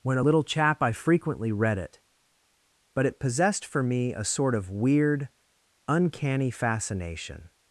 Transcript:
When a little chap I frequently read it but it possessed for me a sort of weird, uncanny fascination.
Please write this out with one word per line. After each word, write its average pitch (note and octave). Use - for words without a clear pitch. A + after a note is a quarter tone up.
When C3
a C3
little D3+
chap D3+
I A#2+
frequently D3
read G#2+
it -
but C3
it B2+
possessed D3+
for C#3
me B2
a G#2
sort C3
of F#2+
weird, C#3
uncanny C#3
fascination. F2+